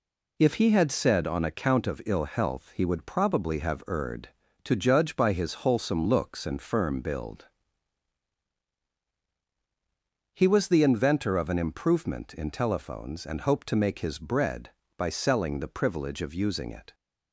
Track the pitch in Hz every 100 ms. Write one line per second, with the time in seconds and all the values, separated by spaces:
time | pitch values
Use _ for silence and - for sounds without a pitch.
0 | _ _ _ _ 156 - 226 208 156 -
1 | 135 98 78 85 80 - 135 131 101 73
2 | - 92 73 - 92 67 - - 87 85
3 | - - 196 156 82 78 82 73 - 82
4 | 65 58 - _ _ _ - 113 123 135
5 | 160 - 117 92 82 - 131 120 - 85
6 | 87 120 - - - 69 - 117 82 65
7 | 67 67 57 55 - _ _ _ _ _
8 | _ _ _ _ _ _ _ _ _ _
9 | _ _ _ _ _ _ _ _ _ _
10 | _ _ _ - 185 208 190 170 143 113
11 | 131 147 113 92 80 87 82 - 165 170
12 | - 62 - - 80 - 120 95 - 57
13 | 58 82 76 78 - 143 - 110 104 -
14 | 85 73 76 127 107 62 60 _ _ -
15 | 87 - - 123 82 71 71 - 131 82
16 | 71 71 76 85 101 80 60 55 - _
17 | _ _ _